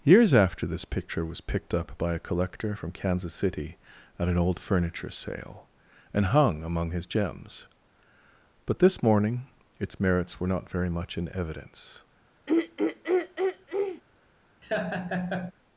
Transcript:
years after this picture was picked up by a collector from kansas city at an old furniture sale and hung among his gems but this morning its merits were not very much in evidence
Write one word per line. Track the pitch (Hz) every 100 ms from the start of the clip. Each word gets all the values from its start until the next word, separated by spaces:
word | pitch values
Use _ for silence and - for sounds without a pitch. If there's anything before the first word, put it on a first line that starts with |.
years | 135 202 220
after | 127 92 -
this | 87 82
picture | - - - - 82
was | 80
picked | - 98 -
up | 87 82 -
by | 85
a | 85
collector | - 87 90 - 107
from | 101 85
kansas | - 95 90 90
city | - 95 - 76 - - - - -
at | 87
an | 87
old | 87 90
furniture | - 95 85 - -
sale | - - - - - - _ _ - _
and | 104 95
hung | 139 135 78
among | 80 85 85
his | 87 -
gems | 110 95 55 - - - _ _ _ _ _ _ _ _ _ -
but | 107
this | 185 -
morning | 120 104 107 123 131 _ _ _
its | 101 -
merits | 95 90 87 -
were | 92
not | 92 -
very | 92 90
much | 85 87 -
in | 85
evidence | 95 82 78 - - - - _ _ _ _ - 330 - - 320 - 320 359 320 - 381 - - 381 392 330 _ _ _ _ _ _ - 208 180 202 - 185 180 180 180 _ _